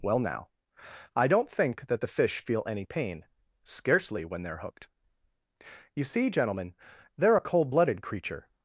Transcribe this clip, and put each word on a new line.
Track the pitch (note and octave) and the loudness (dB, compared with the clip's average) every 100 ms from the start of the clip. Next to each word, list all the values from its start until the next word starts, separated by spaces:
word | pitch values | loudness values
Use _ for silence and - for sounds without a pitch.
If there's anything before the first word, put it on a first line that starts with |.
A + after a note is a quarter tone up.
Well, | G2+ A#2+ | 2 0
now, | G#2 A#1 - _ _ _ - - - | 0 -4 -10 _ _ _ -20 -20 -4
I | - C3 | 2 4
don't | G3 C#4 | 4 2
think | - D3+ A#2 - | 0 0 -2 -4
that | A#2 | -2
the | A#2+ | -2
fish | - A#2+ - | 2 0 0
feel | - A2 - | -2 -2 -2
any | G#2 G2 | -8 -6
pain | E3+ A2+ E2 _ _ _ _ | -6 -6 -8 _ _ _ _
scarcely | - - - E3+ - G#2 E2 | -12 -6 2 2 2 -8 -6
when | F2 | -8
they're | F2 D#2+ | -8 -8
hooked | F#2+ _ - _ _ _ _ _ _ _ - - - | -10 _ -20 _ _ _ _ _ _ _ -20 -20 -10
You | - | -6
see, | C3+ A#3 B3+ | -4 0 0
gentlemen, | E3 A#2 F#2+ F2+ _ - - _ - | 2 0 -2 -8 _ -20 -20 _ 2
they're | G3+ | 4
a | A3 | 4
cold | - F3 C#3+ | 4 2 4
blooded | C#3+ E3+ G2 | 4 2 0
creature. | - G2+ - D#2+ _ _ | -6 -8 -8 -10 _ _